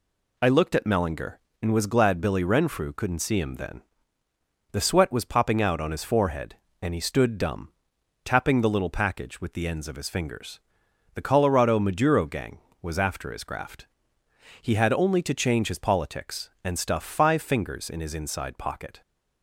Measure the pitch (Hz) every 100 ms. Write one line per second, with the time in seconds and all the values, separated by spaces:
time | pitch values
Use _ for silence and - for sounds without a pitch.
0 | _ _ _ _ 127 135 - 151 - 95
1 | 85 80 64 - _ _ 110 110 104 117
2 | 104 87 101 95 90 120 165 - 73 -
3 | 101 82 - 104 71 64 65 - _ _
4 | _ _ _ _ _ _ _ 104 - 175
5 | 190 123 - 120 120 110 101 82 78 80
6 | - 113 95 69 58 - _ _ 87 85
7 | - 139 127 104 85 55 - _ _ _
8 | _ _ - 127 - 131 110 104 87 -
9 | 101 - 65 - 87 - 85 80 76 71
10 | - 92 78 57 - - _ _ _ _
11 | _ - - 139 143 131 120 110 101 92
12 | 139 131 76 73 58 - _ _ 87 80
13 | 98 - 71 55 - 55 - - - _
14 | _ _ _ _ - - - 107 113 127
15 | 190 185 165 139 127 120 104 90 - 95
16 | 73 - - - - _ 92 87 - 80
17 | - - 156 160 - 127 90 69 - 82
18 | 78 80 73 - 65 - 71 69 - -
19 | _ _ _ _